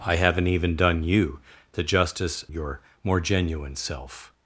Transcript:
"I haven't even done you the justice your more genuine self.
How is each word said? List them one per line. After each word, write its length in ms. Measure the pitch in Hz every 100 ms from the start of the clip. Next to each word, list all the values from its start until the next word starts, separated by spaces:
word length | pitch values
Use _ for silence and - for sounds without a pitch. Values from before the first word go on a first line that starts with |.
"I 120 | -
haven't 320 | 85 90 87 90
even 280 | 90 87
done 280 | 80 90 85
you 360 | 80 104 80 69 - - _
the 100 | -
justice 600 | 82 95 87 - 87 - -
your 300 | 80 73 69 _ _
more 160 | 95 92
genuine 560 | 82 95 87 78 71 67
self. 560 | - 67 65 - - _